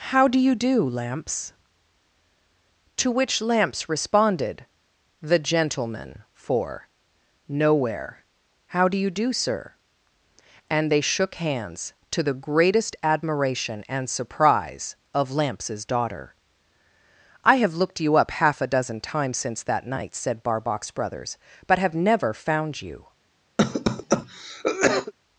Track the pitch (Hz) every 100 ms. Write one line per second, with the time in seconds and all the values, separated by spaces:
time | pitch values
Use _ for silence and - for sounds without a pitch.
0 | - 262 262 254 262 233 254 254 139 120
1 | 120 127 - - - _ _ _ _ _
2 | _ _ _ _ _ _ _ _ _ -
3 | 254 240 262 - 220 233 170 - - 156
4 | - 208 214 175 107 87 - _ _ _
5 | _ _ 151 170 139 165 156 143 117 110
6 | 67 104 - _ - 123 80 64 - _
7 | _ _ _ _ - 143 151 151 123 82
8 | 67 - _ _ _ _ _ 180 185 196
9 | 196 180 240 - - 95 - _ _ _
10 | _ _ _ _ _ - _ 156 156 151
11 | - - 190 - 165 131 98 85 - _
12 | _ - 143 131 143 151 180 214 220 -
13 | 156 156 160 151 135 127 - 107 - 135
14 | 131 - 123 - 151 117 78 69 - -
15 | _ 143 135 139 143 107 - 107 - 123
16 | 117 87 65 _ _ _ _ _ _ _
17 | _ _ _ _ - 262 220 160 185 -
18 | 156 151 117 - 156 143 127 131 127 113
19 | - 156 135 123 127 113 - 110 117 131
20 | 104 - - 113 117 110 113 107 - -
21 | 104 76 64 - _ - - 180 185 165
22 | 190 226 113 107 - 156 156 139 90 62
23 | - _ _ _ _ - - - - -
24 | - - - - - - - 381 - 605
25 | - _ _